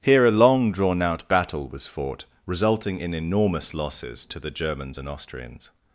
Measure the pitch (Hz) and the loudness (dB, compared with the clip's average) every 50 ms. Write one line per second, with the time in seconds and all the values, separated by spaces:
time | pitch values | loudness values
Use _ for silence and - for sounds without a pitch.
0 | - 135 135 135 123 117 107 107 113 127 131 131 123 110 92 95 98 92 90 90 | 6 6 6 8 6 6 6 8 8 8 6 4 2 0 0 2 2 2 2 2
1 | 87 87 82 80 - _ 98 90 87 - - 76 69 64 57 71 - - - 76 | 0 0 -2 -4 -2 _ 2 2 2 0 -6 -8 -8 -8 -10 -10 -12 -10 -8 -6
2 | 69 67 65 - - _ _ _ _ 92 90 85 104 110 110 107 - 104 92 87 | -6 -6 -6 -10 -14 _ _ _ _ -6 -2 0 2 2 2 0 -2 -6 -6 -6
3 | 87 87 85 80 80 82 95 104 107 101 87 78 - - - 78 76 71 - - | -6 -6 -4 -4 -4 0 2 2 2 2 0 -2 -6 -6 -6 -6 -6 -4 -6 -8
4 | - 62 60 - - _ - - - 76 71 - 82 78 76 67 69 67 64 69 | -8 -10 -10 -12 -12 _ -12 -10 -10 -10 -8 -4 -4 -4 -4 -6 -8 -10 -10 -10
5 | 67 69 71 69 - - - 65 62 60 58 - - - _ _ _ _ | -10 -10 -12 -12 -14 -14 -14 -14 -14 -14 -16 -18 -20 -20 _ _ _ _